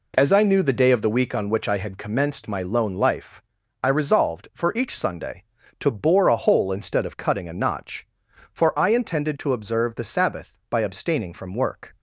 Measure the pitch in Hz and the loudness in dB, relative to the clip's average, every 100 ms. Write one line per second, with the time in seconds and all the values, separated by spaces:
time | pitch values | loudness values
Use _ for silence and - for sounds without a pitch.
0 | _ - 143 196 214 196 151 113 127 123 | _ 2 4 6 6 4 2 4 4 4
1 | 110 117 127 117 101 110 - 101 101 95 | 2 0 0 -2 -2 -2 0 -2 -4 -8
2 | 107 117 147 143 - 98 92 117 110 92 | -4 -2 -2 -4 -6 -6 0 0 0 0
3 | 127 78 - - _ _ _ _ 131 139 | 0 -2 -10 -20 _ _ _ _ 0 0
4 | 147 202 92 82 - - 170 - 254 - | 2 2 2 -4 -14 -4 -4 -2 -6 -4
5 | 104 87 69 - _ _ _ _ 147 107 | -4 -4 -10 -10 _ _ _ _ -2 0
6 | 151 190 175 113 - 160 95 95 - 135 | 2 4 4 2 4 2 2 -4 -2 -2
7 | 95 - - 110 87 87 120 78 - - | -2 -4 -2 -2 -4 -4 -4 -4 -10 -14
8 | - _ _ _ - - 160 147 180 240 | -14 _ _ _ -20 0 2 2 2 0
9 | 240 160 147 143 143 123 104 113 120 113 | 0 -2 -2 -4 -2 -2 -2 -2 0 -4
10 | 113 - 180 82 - _ _ 120 104 92 | -4 -2 -2 -2 -14 _ _ -2 0 -2
11 | - 156 90 85 92 101 120 - - _ | -2 -2 -4 -8 -8 -2 -4 -4 -20 _